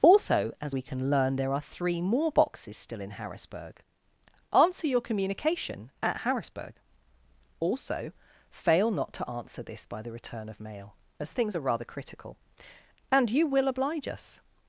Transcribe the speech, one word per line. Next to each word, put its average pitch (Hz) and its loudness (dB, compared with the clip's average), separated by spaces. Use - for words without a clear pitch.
Also, 320 8
as 139 -4
we 135 0
can 131 -2
learn, 135 2
there 135 0
are 143 0
three 175 -4
more 254 0
boxes - 2
still - -6
in 98 -6
Harrisburg. 92 -10
Answer 339 4
your 254 4
communication 196 -2
at - -2
Harrisburg. - -4
Also, 165 -2
fail 185 4
not 151 -2
to - -6
answer - -8
this - -10
by 107 -8
the 113 -8
return 113 -8
of 107 -12
mail, 101 -12
as 143 -4
things 214 0
are 160 0
rather 127 0
critical, - -12
and 254 4
you 302 2
will 269 2
oblige 269 -4
us. - -8